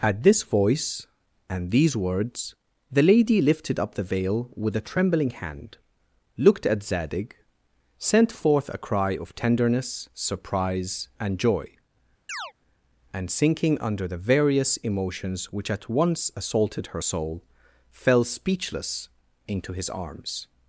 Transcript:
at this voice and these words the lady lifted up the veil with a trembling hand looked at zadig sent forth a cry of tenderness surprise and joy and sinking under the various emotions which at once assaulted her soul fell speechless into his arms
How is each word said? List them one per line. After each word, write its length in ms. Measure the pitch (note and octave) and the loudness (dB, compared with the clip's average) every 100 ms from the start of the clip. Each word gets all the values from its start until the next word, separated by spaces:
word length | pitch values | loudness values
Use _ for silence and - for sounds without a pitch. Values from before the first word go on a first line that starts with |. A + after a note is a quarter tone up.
at 200 | G#2+ G2+ | 0 6
this 180 | D#3+ G#3+ | 6 6
voice 640 | - G#2 G2+ D3 - - - _ _ _ _ | 2 2 4 2 -2 -8 -14 _ _ _ _
and 220 | F#2+ F2 | -6 0
these 260 | A#2 D#3+ | 4 4
words 600 | A#2+ F2+ F#2 A#2 - - _ _ _ _ | 2 0 0 -2 -6 -12 _ _ _ _
the 120 | C3 | 4
lady 360 | D#3+ A3+ A3+ A3 | 6 6 6 4
lifted 400 | C#3+ D#3+ - - | 4 2 -2 -4
up 140 | G2+ | -2
the 100 | - | -4
veil 460 | F#2+ F#2+ F#2 A2 B2+ | -2 -2 0 -2 -4
with 200 | - G#2+ | -4 -2
a 60 | G#2 | -2
trembling 480 | - F3+ F#3 E3 C3+ | -4 0 2 2 0
hand 480 | - E2 C#2+ A#2 - _ _ _ _ _ - | -4 -12 -12 -16 -20 _ _ _ _ _ 4
looked 260 | D#3+ G#3 | 4 4
at 160 | - A2 | 0 -2
zadig 540 | - F2+ D#2 F2 A2+ - _ _ _ _ _ _ | -2 -4 -2 -6 -6 -14 _ _ _ _ _ _
sent 320 | - G#3+ A3+ | 2 4 4
forth 400 | - D#3 D3 - | 2 2 2 0
a 60 | - | -10
cry 360 | - G2+ F#2+ E2 | -4 0 0 -2
of 140 | - | -6
tenderness 760 | - A#2 A#2+ A#2+ B2 C3 - - | -4 0 2 2 2 -2 -12 -14
surprise 920 | - - F#2+ - G2 F#2 F#2 F#2 - - _ | -8 -6 -6 -4 -2 0 -2 -4 -8 -12 _
and 180 | G2+ F#2+ | -4 0
joy 280 | A#2+ F#2 C#2 _ _ _ _ _ - C6+ G5+ _ _ _ _ _ _ | 2 0 -4 _ _ _ _ _ -14 -12 -12 _ _ _ _ _ _
and 160 | G2 F#2 | -8 -6
sinking 480 | - D3+ D#3+ E3 D3+ | 0 0 2 0 0
under 260 | A2+ G2+ F2+ | -2 -2 -4
the 100 | F2 | -4
various 600 | G2 C#3 D3 C#3 C3 - | 2 2 4 2 0 -4
emotions 760 | A2+ G2 F#2+ - F#2 F#2 - | -2 -2 -2 -4 -6 -6 -6
which 180 | G2+ - | -8 -6
at 200 | G2+ - | -6 -2
once 420 | A#2 F3 E3 - - | 0 0 0 -6 -8
assaulted 500 | - A2+ G#2+ - - | -2 0 0 -2 -8
her 140 | E2+ | -6
soul 440 | - F2 D#2+ E2 _ _ _ _ _ | -4 -4 -4 -8 _ _ _ _ _
fell 320 | - - B2 | -4 4 4
speechless 840 | A#2+ - - F#3 - - - - - _ _ _ - | 2 -2 -2 -2 -4 -6 -8 -10 -12 _ _ _ -6
into 240 | G2 - | -6 -4
his 160 | F#2 F#2+ | -8 -6
arms 600 | F#2 E2 - - - - _ | -6 -8 -10 -12 -12 -14 _